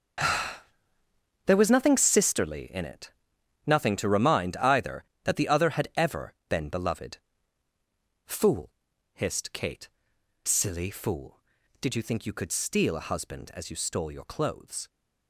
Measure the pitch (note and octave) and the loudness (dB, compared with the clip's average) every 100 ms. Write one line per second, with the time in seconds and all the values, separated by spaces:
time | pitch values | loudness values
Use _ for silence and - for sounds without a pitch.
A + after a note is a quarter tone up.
0 | _ - - - - - _ _ _ _ | _ -4 -2 -2 -4 -12 _ _ _ _
1 | _ _ _ _ - G3 G#3 B3+ D4 C4+ | _ _ _ _ 4 6 6 6 6 6
2 | - G#3+ - - E2 D2+ B1 F#2 D#2+ - | 6 4 4 0 -2 -4 -8 -8 -8 -10
3 | - _ _ _ _ _ - D3+ A#2 G2+ | -20 _ _ _ _ _ 0 2 2 0
4 | G#2 G2+ C3 C#3 F2+ - B2+ C3+ C#2+ C2+ | 2 4 4 4 0 0 2 2 0 -12
5 | _ _ - F3 C3+ D3 E3 - - - | _ _ -4 0 2 4 2 0 -4 0
6 | E3 D2+ A#1+ _ _ E2+ D2+ F2+ F2+ D#2 | 0 -2 -10 _ _ -4 -2 -2 -2 -4
7 | B1 - _ _ _ _ _ _ _ _ | -8 -16 _ _ _ _ _ _ _ _
8 | _ _ - - G#3+ G#2+ B1 _ _ _ | _ _ -12 2 2 2 -6 _ _ _
9 | _ - F#2+ - - - F2+ C2+ - _ | _ -4 -4 -4 -8 -6 -6 -8 -18 _
10 | _ _ _ _ - - G#2 E2+ F#2 - | _ _ _ _ -2 0 0 -4 -6 -4
11 | A#2+ D#2 C2 _ _ _ _ _ C3+ A#2+ | -6 -6 -10 _ _ _ _ _ -4 -4
12 | - A2+ - - F#2+ - - - C#3 D#2+ | -4 -4 -4 -8 -6 -4 -2 0 0 -2
13 | - E2+ - C#2 - - F2+ E2 - G2 | -4 -6 -6 -12 -12 -14 -12 -8 -4 -4
14 | D#2 C#2+ - - D3 - - - - _ | -6 -10 -12 -4 -4 -4 -12 -14 -14 _
15 | _ _ | _ _